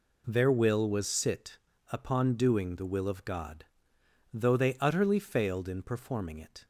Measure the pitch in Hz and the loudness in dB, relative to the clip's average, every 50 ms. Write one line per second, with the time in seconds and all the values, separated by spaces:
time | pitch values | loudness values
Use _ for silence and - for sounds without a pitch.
0 | _ _ _ _ _ 117 107 120 123 131 135 117 113 110 107 107 110 107 101 104 | _ _ _ _ _ -2 2 4 4 4 4 6 4 4 4 4 2 2 0 -2
1 | 98 - - - - 127 98 - _ - - _ _ _ _ _ _ - - - | -2 -2 -4 -2 0 -2 -2 -4 _ -20 -20 _ _ _ _ _ _ -10 -10 -10
2 | - - 135 127 127 131 123 110 127 127 117 104 92 90 90 87 95 92 95 98 | -4 -2 0 2 2 2 2 2 2 4 4 2 0 -2 -6 -6 -4 -4 -2 -2
3 | 95 101 98 92 - - 92 87 80 76 78 78 - _ _ _ _ _ _ _ | -2 -2 -6 -6 -8 -8 -6 -6 -8 -10 -14 -18 -20 _ _ _ _ _ _ _
4 | _ _ _ _ _ _ - 113 117 120 127 123 131 131 131 - 139 147 160 180 | _ _ _ _ _ _ -8 0 2 2 4 4 2 0 0 0 0 0 2 2
5 | 208 202 202 202 202 - - 127 107 95 92 95 92 92 92 95 - - 123 120 | 2 2 0 -2 -2 -2 -2 -2 0 0 -2 -4 -6 -6 -8 -8 -6 -8 -10 -10
6 | - - 135 113 98 80 78 78 80 - _ - - | -8 -6 -6 -6 -6 -6 -10 -12 -16 -16 _ -20 -20